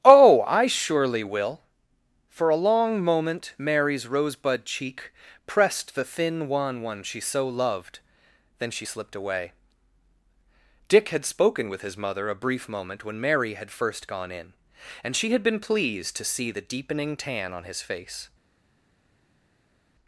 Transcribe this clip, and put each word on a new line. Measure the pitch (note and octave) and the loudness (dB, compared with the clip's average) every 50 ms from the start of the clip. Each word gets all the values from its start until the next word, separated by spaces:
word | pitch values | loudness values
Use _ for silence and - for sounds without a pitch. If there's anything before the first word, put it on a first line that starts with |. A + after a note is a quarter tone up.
| - | 12
"Oh, | B3+ C4+ C#4 C#4 A3+ D3 A#2 | 12 12 12 12 10 10 8
I | G2+ - D3+ G#3 B3 | 4 2 2 2 2
surely | B3+ - - - - D#3 D3 C3+ B2+ A#2 A2+ G#2+ | 2 0 -2 -2 0 0 0 2 0 0 -2 -4
will." | G2 G2+ G#2 G2+ A2+ D3+ - _ _ _ _ _ _ _ _ _ _ _ _ _ | -2 -2 -2 -2 -2 -4 -8 _ _ _ _ _ _ _ _ _ _ _ _ _
For | _ _ - E3+ D#3+ | _ _ 0 2 2
a | D#3 | 2
long | D#3+ F3+ G#3 A3 A3+ A3+ A3+ A3 G3+ F3 | 4 4 4 4 4 2 2 0 0 2
moment | E3+ E3 D#3+ D#3 D#3+ E3 F3 - - - - | 2 2 2 0 -2 -4 -6 -10 -16 -12 -6
Mary's | C#3 D3+ D3+ D3 C#3+ D3 C#3+ C3 A2 | -2 0 2 2 2 2 0 -2 -4
rosebud | A#2 C3 C#3+ D3 D3 C3 _ - C#3 B2+ A#2+ - | -2 0 0 0 0 -4 _ -2 -2 -2 -2 -4
cheek | - - - C3+ B2+ C3 - - - _ - - - - _ _ | -8 -8 -8 -8 -10 -10 -14 -18 -18 _ -20 -20 -20 -20 _ _
pressed | - - G#3 G3+ F#3+ - - - - - | -2 2 4 4 4 2 -6 -10 -8 -6
the | F#3+ E3+ | -6 -6
thin | - - - E3 E3 E3 E3 D#3 | -6 -4 -4 -2 -2 -2 -4 -4
wan | C3+ C#3 C#3+ C#3 C3+ B2+ A#2+ | -2 -2 -2 -2 -4 -6 -6
one | A2+ A2+ G#2+ G2+ F#2+ | -8 -8 -8 -8 -10
she | - - A#2 | -10 -10 -8
so | - - - C#3 C3+ | -8 -4 -2 -2 -2
loved, | C3 B2 A#2+ B2+ B2 G#2 F#2+ F2+ - - - _ _ _ _ _ _ _ _ _ _ _ | -2 -2 -2 -2 -2 -2 -4 -8 -14 -20 -20 _ _ _ _ _ _ _ _ _ _ _
then | _ B2 A#2 | _ -8 -8
she | - - A2 | -8 -10 -10
slipped | - - A2 G#2 _ - | -10 -10 -10 -12 _ -10
away. | G2+ G2 G2+ F#2+ F#2 F2 E2 _ _ _ _ _ _ _ _ _ _ _ _ _ _ _ _ _ _ _ _ _ _ _ _ _ _ _ | -8 -4 -4 -4 -4 -4 -8 _ _ _ _ _ _ _ _ _ _ _ _ _ _ _ _ _ _ _ _ _ _ _ _ _ _ _
Dick | _ F#3+ G#3+ G#3 - | _ 4 4 4 4
had | E3+ D3 C3+ | -6 -4 -6
spoken | - - - F3 A3 - - A#2+ G#2 | -6 -2 2 2 2 2 -2 -6 -6
with | F#2+ F#2 | -8 -8
his | - G2+ F#2 | -10 -10 -8
mother | G2+ G#2 G2 G2 G2 G2+ G#2+ | -6 -8 -6 -6 -6 -6 -6
a | G2+ G2 A#2 | -8 -4 -4
brief | B2+ B2+ B2+ - - | -4 -4 -4 -8 -10
moment | G#2+ G2+ F#2 F2+ G2 G2+ - | -10 -10 -8 -10 -12 -12 -12
when | G#2+ G#2+ A2 | -12 -10 -6
Mary | B2 C#3+ D#3 C#3 B2 A2 G#2 | -2 -2 0 0 -2 -4 -6
had | G2 G#2+ G2+ | -10 -14 -16
first | - - B2 A2 - - - | -8 -4 -4 -4 -4 -8 -14
gone | - G#2 F#2+ F#2 F2+ | -12 -10 -10 -10 -10
in | F2+ F2 E2 F2+ _ _ _ _ _ - - - - - - | -12 -14 -14 -18 _ _ _ _ _ -20 -20 -20 -18 -10 -10
and | A#2 C3 | -6 -4
she | - - A3 | -4 0 0
had | A#3 B3 G3+ | 0 0 0
been | A3+ A3 G#3+ | -2 -2 -2
pleased | G#3+ - A3 G#3+ F3 B2 G#2+ F#2+ E2 - - | -4 -2 -2 -2 0 -2 -4 -6 -10 -10 -10
to | - A2 | -8 -8
see | - - - B2 A#2 | -6 -6 -6 -6 -6
the | G2+ G2+ | -6 -8
deepening | G2 _ B2 B2+ C3 - D3+ D3+ D3 D3+ D3+ | -10 _ -10 -10 -8 -6 -6 -4 -4 -6 -8
tan | - - C#3+ B2+ G#2+ F#2+ F2+ F#2 | -8 -8 -8 -8 -6 -6 -8 -8
on | F2 F2 | -10 -12
his | F2 F2+ - | -12 -12 -12
face. | - - G2+ F2 F2 - - - - - _ _ _ _ _ _ _ _ _ _ _ _ _ _ _ _ _ _ _ _ _ _ _ _ _ _ _ _ _ _ _ _ _ _ _ | -8 -8 -8 -8 -8 -14 -14 -16 -16 -18 _ _ _ _ _ _ _ _ _ _ _ _ _ _ _ _ _ _ _ _ _ _ _ _ _ _ _ _ _ _ _ _ _ _ _